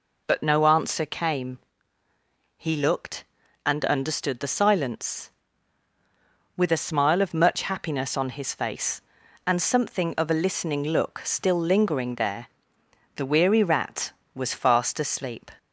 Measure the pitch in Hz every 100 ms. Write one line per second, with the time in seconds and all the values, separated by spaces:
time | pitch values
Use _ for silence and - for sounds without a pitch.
0 | _ _ - - 156 151 151 160 - -
1 | 156 - 165 143 127 127 _ _ _ _
2 | _ _ _ _ _ _ 165 156 143 175
3 | - - - _ _ _ - 147 - 139
4 | 135 - - 123 139 - 208 196 131 117
5 | - - - _ _ _ _ _ _ _
6 | _ _ _ _ _ - 180 160 - 151
7 | 143 180 196 160 165 - - 190 - 143
8 | 135 143 131 135 131 - 117 - - -
9 | _ _ _ _ - 180 - 247 247 -
10 | 170 - 156 160 185 - 165 143 147 160
11 | - - - - 185 175 165 196 208 139
12 | 123 120 107 101 123 _ _ _ _ _
13 | _ - 135 151 180 220 185 143 90 -
14 | - _ _ 131 127 - 131 120 - -
15 | 147 - 131 117 - - _